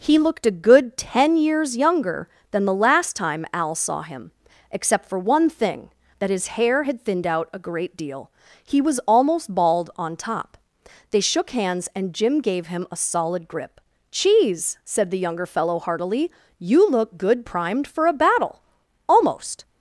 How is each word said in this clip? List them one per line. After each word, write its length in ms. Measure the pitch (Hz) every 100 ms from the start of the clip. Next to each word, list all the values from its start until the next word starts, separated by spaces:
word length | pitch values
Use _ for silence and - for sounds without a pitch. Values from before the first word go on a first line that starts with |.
He 140 | - 311
looked 300 | 311 320 226
a 40 |
good 460 | 175 208 262 247 -
ten 400 | - 240 294 330
years 400 | 311 311 302 240
younger 500 | 302 349 185 160 180 _ _
than 160 | 202
the 160 | 196 190
last 340 | 226 320 339
time 300 | - 170 156 160
Al 220 | 175 160
saw 260 | 160 - 151
him, 300 | 160 131 - _ _ _ _
except 360 | - - 214 -
for 120 | 190
one 280 | 185 302 330
thing, 420 | - 208 123 - _ _ _
that 140 | 196
his 160 | 190 - -
hair 280 | 233 269
had 200 | 277 247
thinned 240 | - 180 175
out 220 | 165 165
a 80 | 196
great 380 | 175 170 180 -
deal. 320 | 151 135 - _ _ _
He 160 | _ 277
was 180 | 285 254
almost 540 | - 226 277 339 -
bald 360 | 185 170 170 170 -
on 180 | 160 165
top. 400 | 226 214 - _ _ _ - - _
They 80 | 208
shook 300 | 190 330 359
hands 400 | 247 190 180 -
and 200 | 196 190
Jim 260 | 160 220 302
gave 280 | 226 180 165
him 180 | 175 185
a 60 | 175
solid 500 | - 170 165 180 165
grip. 360 | - - _ _ _ _
"Cheese," 680 | - 381 440 277 170 - - -
said 240 | - 190
the 100 | 185
younger 260 | 180 170 180
fellow 340 | 180 165 170
heartily, 520 | 180 170 180 233 339 _ _ _
"you 320 | 175 285 415
look 280 | 247 220 165
good 280 | 190 247
primed 440 | 233 175 170 247 285
for 180 | -
a 80 | 330
battle, 480 | 285 330 466 190 - _ _ _ _ -
almost." 560 | 381 294 - - - _ _